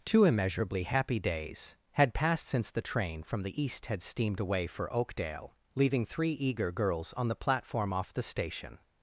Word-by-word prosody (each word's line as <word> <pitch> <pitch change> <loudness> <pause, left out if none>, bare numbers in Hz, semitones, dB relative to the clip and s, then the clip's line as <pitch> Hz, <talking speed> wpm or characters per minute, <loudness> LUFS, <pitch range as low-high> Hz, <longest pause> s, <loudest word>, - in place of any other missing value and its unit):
Two 220 -1 +8
immeasurably 95 - +2
happy 135 +3 +1
days 80 -5 -3 0.2
had 140 -5 +5
passed 160 +7 +2
since 125 -5 +1
the 115 - -2
train 85 -10 -2
from 100 +4 -4
the 100 +10 -4
east 140 -4 -1
had 100 -6 -3
steamed 105 -3 0
away 95 -4 0
for 85 - -6
Oakdale, 95 -10 -3 0.2
leaving 135 -3 +3
three 165 +8 -1
eager 130 -9 -1
girls 90 -3 -1
on 125 -1 -1
the 115 - -1
platform 120 -7 0
off 95 +2 -3
the - - -2
station. - - -1
115 Hz, 180 wpm, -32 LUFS, 95-135 Hz, 0.2 s, Two